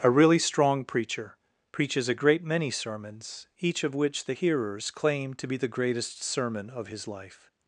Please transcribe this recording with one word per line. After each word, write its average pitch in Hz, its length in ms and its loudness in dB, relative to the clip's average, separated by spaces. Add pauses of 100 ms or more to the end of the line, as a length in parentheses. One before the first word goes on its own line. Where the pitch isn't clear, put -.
A 127 60 8
really 160 300 8
strong 139 440 2
preacher 113 540 -6 (340)
preaches 135 380 -2
a 123 60 2
great 151 280 4
many 160 280 -2
sermons, 107 760 -10 (140)
each 175 240 0
of 143 100 0
which 143 320 0
the 135 80 -4
hearers 123 600 -2
claim 139 420 -2
to 127 120 -8
be 131 120 -4
the 127 100 0
greatest 120 560 -2
sermon 113 460 -2
of 120 180 -8
his 104 180 -10
life. 98 440 -14 (180)